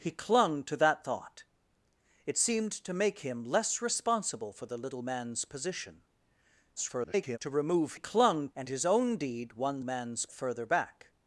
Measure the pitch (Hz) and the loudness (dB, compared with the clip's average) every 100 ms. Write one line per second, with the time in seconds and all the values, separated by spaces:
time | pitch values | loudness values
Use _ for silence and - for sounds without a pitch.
0 | 170 - - 240 196 147 135 147 156 147 | -6 -8 4 6 6 2 -4 6 6 6
1 | - 107 - - - _ _ _ _ _ | -2 -4 -4 -18 -20 _ _ _ _ _
2 | _ _ - 139 - 226 214 - - 180 | _ _ -4 0 2 2 -2 -6 -6 0
3 | 208 202 135 120 117 185 220 - 233 - | 0 0 -6 -6 0 2 2 -2 -2 0
4 | - 226 - 113 107 - 117 120 131 131 | 2 0 0 -6 -8 -8 -8 -6 -6 -6
5 | 123 127 120 113 - 135 170 180 95 78 | -4 -4 -4 -6 -6 -6 -6 -6 -10 -16
6 | _ _ _ _ _ _ _ - - 123 | _ _ _ _ _ _ _ -8 -4 -2
7 | 117 202 156 117 151 143 147 175 151 - | 0 0 0 -6 0 0 4 2 2 -4
8 | - 208 247 160 139 - 127 131 165 220 | -2 4 6 4 -4 -8 -6 -2 4 4
9 | 247 214 143 117 117 113 135 139 127 127 | 4 0 -2 -4 -8 -2 -2 -2 -4 -6
10 | 120 117 - - 131 117 113 170 117 _ | -6 -6 -8 -6 -4 -4 0 0 0 _
11 | - _ | -20 _